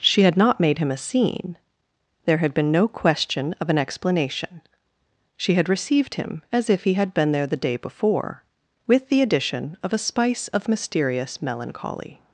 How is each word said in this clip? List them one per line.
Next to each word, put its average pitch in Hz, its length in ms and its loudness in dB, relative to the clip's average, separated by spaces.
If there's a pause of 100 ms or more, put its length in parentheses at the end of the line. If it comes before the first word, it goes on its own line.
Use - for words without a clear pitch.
She - 200 4
had 175 120 6
not 208 240 4
made 160 200 2
him 151 100 0
a 135 80 -4
scene, - 640 -2 (640)
there 160 140 2
had 151 160 0
been 151 160 2
no 175 160 4
question - 720 -2
of 156 80 -4
an 156 80 2
explanation; 160 840 -4 (760)
she - 160 0
had 175 160 2
received 269 460 0
him - 260 -6 (120)
as 240 160 0
if 190 140 2
he 185 100 2
had 196 180 0
been 151 200 2
there 147 140 0
the 151 120 -4
day 127 180 -2
before, - 680 -4 (420)
with 262 240 2
the 269 100 4
addition 143 640 0
of 185 80 -4
a 220 60 -2
spice - 500 -2
of 202 220 -2
mysterious 135 720 -2
melancholy. 123 800 -8 (120)